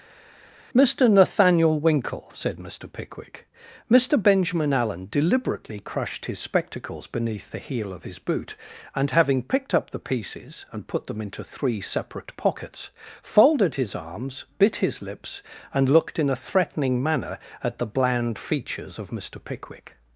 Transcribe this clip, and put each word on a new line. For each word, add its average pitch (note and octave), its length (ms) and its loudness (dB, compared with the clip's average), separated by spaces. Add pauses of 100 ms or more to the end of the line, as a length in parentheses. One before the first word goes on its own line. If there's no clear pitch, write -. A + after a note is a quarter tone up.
(720)
'Mister B3+ 320 4
Nathaniel F3 720 6
Winkle,' D3 520 0
said F2+ 260 -4
Mister - 300 -12
Pickwick. - 580 -14 (440)
Mister B3+ 260 6
Benjamin F3+ 560 2
Allen G#2+ 380 0
deliberately D3 680 0
crushed - 460 -6
his G#2 140 -6
spectacles - 680 -4
beneath A2+ 440 -4
the - 60 -8
heel G#2+ 340 -6
of F2 120 -12
his F#2 140 -10
boot, - 380 -4 (400)
and C#3 140 0
having C3+ 320 2
picked - 320 -2
up - 160 0
the C3 100 -8
pieces, - 720 -8
and G#2+ 160 -10
put - 200 -4
them G#2+ 120 -6
into G#2 240 -8
three A#2 380 -4
separate - 560 -8
pockets, - 520 -4 (320)
folded A#3 520 6
his A#2 200 -2
arms, F#2+ 520 -8 (120)
bit A3 180 4
his - 260 -2
lips, - 400 -12 (320)
and C3+ 160 2
looked D#3 280 4
in D3 120 2
a B2+ 120 -2
threatening C3+ 600 0
manner A#2+ 360 -2 (240)
at - 160 -4
the A#2+ 80 -2
bland A#2+ 520 0
features - 600 -6
of G2+ 140 -8
Mister - 260 -10
Pickwick. - 580 -14 (200)